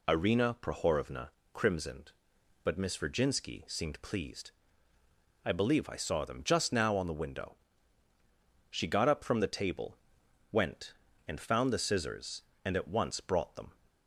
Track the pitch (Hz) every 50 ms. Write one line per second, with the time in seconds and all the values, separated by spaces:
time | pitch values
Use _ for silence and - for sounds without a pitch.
0 | _ - 82 82 85 104 117 120 120 120 120 _ - 85 80 - - 85 78 71
1 | 67 71 69 64 62 - _ _ _ _ _ - - 107 90 78 73 71 60 -
2 | - - _ _ _ _ _ _ _ _ _ _ _ - 80 92 95 90 - -
3 | 78 73 - - 127 143 127 - - - 57 52 - - - - - 78 73 -
4 | - - - 98 76 62 - - - - _ _ _ _ _ _ _ _ _ _
5 | _ _ _ _ _ _ _ _ _ 98 87 85 98 120 156 131 - - - -
6 | - - 90 78 73 - 64 64 - - 165 165 - - - 120 110 110 104 95
7 | 92 87 80 76 80 71 65 65 - - - _ _ _ _ _ _ _ _ _
8 | _ _ _ _ _ _ _ _ _ _ _ _ _ _ - - - 85 - 101
9 | 113 147 180 - - - 123 113 101 92 - - 101 92 80 - - - - _
10 | _ _ _ _ _ _ _ _ _ _ - 107 95 73 - _ - - - _
11 | _ _ _ _ _ - 82 - - - 113 113 131 135 113 95 - - 104 95
12 | 78 62 50 50 - - - - _ _ _ _ _ 95 92 92 - 76 90 113
13 | 92 71 - - - - 92 85 73 - _ - 53 - - _ _ _ _ _
14 | _